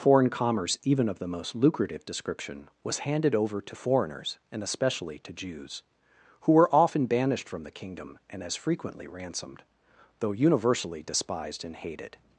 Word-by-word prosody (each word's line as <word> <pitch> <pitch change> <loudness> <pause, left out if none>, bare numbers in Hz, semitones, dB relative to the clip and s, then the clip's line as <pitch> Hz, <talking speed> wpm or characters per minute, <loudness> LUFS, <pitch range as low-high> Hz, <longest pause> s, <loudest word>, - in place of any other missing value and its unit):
Foreign 135 -2 +7
commerce, 110 -8 0
even 135 -3 +3
of 95 -4 -5
the 90 - -7
most 85 -1 -6
lucrative - - +2
description, 70 0 -8 0.2
was - - -3
handed 150 0 +2
over 105 -1 0
to - - -14
foreigners, 125 - -1
and 105 -2 -7
especially 95 - -2
to - - -15
Jews, 75 -7 -10 0.6
who 160 - +6
were 165 -1 +8
often 155 -2 +6
banished 125 +1 0
from 85 -4 -9
the 75 - -15
kingdom 90 -6 -13
and - - -11
as - - -4
frequently 165 +1 -5
ransomed, 90 -2 -9 0.6
though 110 -2 -1
universally 120 - +2
despised 80 - -4
and 80 -1 -11
hated. - - -11
110 Hz, 160 wpm, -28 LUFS, 85-135 Hz, 0.6 s, were